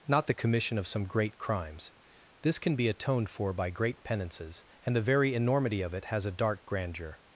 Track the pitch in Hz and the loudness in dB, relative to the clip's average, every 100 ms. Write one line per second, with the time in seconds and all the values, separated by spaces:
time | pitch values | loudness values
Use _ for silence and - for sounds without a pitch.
0 | - 143 - - 117 117 - 110 92 107 | 2 2 2 0 2 2 2 -2 0 -2
1 | 92 113 107 - - 101 80 78 - - | 0 0 0 -2 -2 -2 -2 -8 -12 -12
2 | - - - - 147 165 175 135 117 104 | -20 -20 -20 -2 0 2 0 2 2 2
3 | - 131 104 - 98 92 92 90 113 - | 0 0 0 -2 -2 0 -4 0 -2 -2
4 | - 107 87 - 80 80 - - - 120 | -4 -4 -2 -4 -6 -10 -14 -8 -2 0
5 | 107 139 135 120 120 139 127 104 90 90 | 4 4 4 2 2 2 2 0 -2 -4
6 | - 110 98 87 110 104 - 98 90 82 | -4 -2 -2 0 0 0 -4 -4 -2 -6
7 | 80 - - | -10 -12 -20